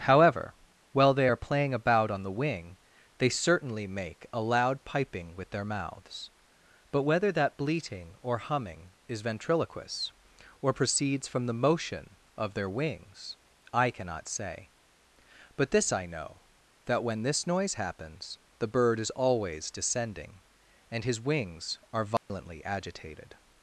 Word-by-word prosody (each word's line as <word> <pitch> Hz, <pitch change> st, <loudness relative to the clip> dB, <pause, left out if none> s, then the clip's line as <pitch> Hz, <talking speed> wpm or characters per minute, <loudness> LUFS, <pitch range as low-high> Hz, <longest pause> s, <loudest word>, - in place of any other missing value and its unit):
However, 150 Hz, +5 st, +7 dB, 0.4 s
while 135 Hz, 0 st, +8 dB
they 135 Hz, -1 st, +5 dB
are 125 Hz, -2 st, +6 dB
playing 145 Hz, 0 st, 0 dB
about 115 Hz, -1 st, +5 dB
on 100 Hz, -2 st, -4 dB
the 95 Hz, +3 st, -7 dB
wing 95 Hz, -, -3 dB, 0.4 s
they 125 Hz, +3 st, +3 dB
certainly 125 Hz, -, +2 dB
make 95 Hz, -4 st, -8 dB
a 115 Hz, -, -2 dB
loud 120 Hz, +4 st, +2 dB
piping 95 Hz, -12 st, -4 dB
with 95 Hz, 0 st, -12 dB
their 100 Hz, -2 st, -5 dB
mouths: 105 Hz, -4 st, -8 dB, 0.6 s
but 140 Hz, -1 st, +3 dB
whether 175 Hz, +7 st, +4 dB
that 150 Hz, -4 st, +2 dB
bleating 140 Hz, -, -4 dB
or 120 Hz, -2 st, -1 dB
humming 95 Hz, -, -5 dB, 0.2 s
is 110 Hz, -3 st, -6 dB
ventriloquous, 120 Hz, +8 st, -2 dB, 0.5 s
or 135 Hz, -1 st, +4 dB
proceeds 140 Hz, +1 st, +2 dB
from 125 Hz, -2 st, -2 dB
the 115 Hz, -1 st, -2 dB
motion 155 Hz, +6 st, +1 dB, 0.2 s
of 110 Hz, -2 st, -4 dB
their 100 Hz, -3 st, -2 dB
wings, 110 Hz, -, -5 dB, 0.3 s
I 120 Hz, +1 st, +5 dB
cannot 85 Hz, -7 st, -10 dB
say; -, -, -6 dB, 0.9 s
but 140 Hz, -, +1 dB
this 210 Hz, -1 st, +5 dB
I 90 Hz, -, -1 dB
know, 85 Hz, -2 st, -11 dB, 0.4 s
that -, -, +1 dB
when 110 Hz, -2 st, -2 dB
this 145 Hz, +4 st, +2 dB
noise 185 Hz, +2 st, +1 dB
happens 80 Hz, -3 st, -8 dB, 0.2 s
the 115 Hz, -, -1 dB
bird 115 Hz, -1 st, +4 dB
is 110 Hz, -, -1 dB
always 110 Hz, -12 st, 0 dB
descending, 105 Hz, -5 st, -3 dB, 0.5 s
and 115 Hz, -1 st, -3 dB
his 120 Hz, -3 st, -1 dB
wings 115 Hz, -, -2 dB
are 110 Hz, -1 st, 0 dB
violently 95 Hz, -7 st, -5 dB
agitated. 90 Hz, -5 st, -8 dB
115 Hz, 145 wpm, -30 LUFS, 95-140 Hz, 0.9 s, while